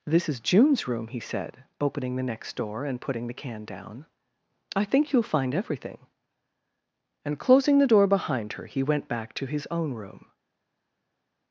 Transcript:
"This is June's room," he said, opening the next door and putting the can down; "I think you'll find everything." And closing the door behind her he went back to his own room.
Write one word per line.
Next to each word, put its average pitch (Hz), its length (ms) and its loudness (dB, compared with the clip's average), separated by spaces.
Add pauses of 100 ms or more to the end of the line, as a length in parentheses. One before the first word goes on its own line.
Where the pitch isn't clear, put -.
"This 156 240 2
is 131 120 -4
June's 254 480 4
room," 113 220 -4
he 120 100 -8
said, - 440 -8 (160)
opening 131 360 -2
the 127 80 -2
next 120 320 -6
door 113 300 -4
and 131 160 -6
putting 120 260 -4
the 123 80 -8
can 110 300 -10
down; 101 420 -12 (680)
"I 202 80 0
think 277 300 2
you'll 247 80 4
find 131 320 0
everything." 139 540 -6 (1160)
And 147 140 -4
closing 277 400 6
the 269 160 6
door 202 140 8
behind 156 460 0
her 92 120 -10
he 135 160 -4
went 147 260 0
back 113 280 -4
to - 100 -6
his 143 240 -6
own 165 240 -2
room. 104 380 -12 (1200)